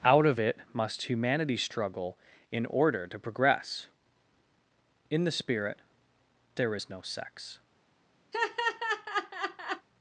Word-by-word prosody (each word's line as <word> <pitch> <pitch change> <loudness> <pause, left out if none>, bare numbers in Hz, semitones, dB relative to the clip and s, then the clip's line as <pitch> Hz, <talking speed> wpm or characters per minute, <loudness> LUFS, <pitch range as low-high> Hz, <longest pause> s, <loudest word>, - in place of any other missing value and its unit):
Out 145 +5 +10
of 140 -6 +5
it 110 - +2 0.2
must 110 -2 -2
humanity 125 +2 +1
struggle 95 -4 -2 0.3
in 115 0 -1
order 145 - +3
to 90 - -11
progress." - - +2 1.2
In 160 +3 +2
the 165 - +2
spirit 105 -7 -1 0.8
there 115 -5 +1
is 100 - -6
no 95 -1 -11
sex." - - -9
120 Hz, 100 wpm, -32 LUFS, 105-145 Hz, 1.2 s, Out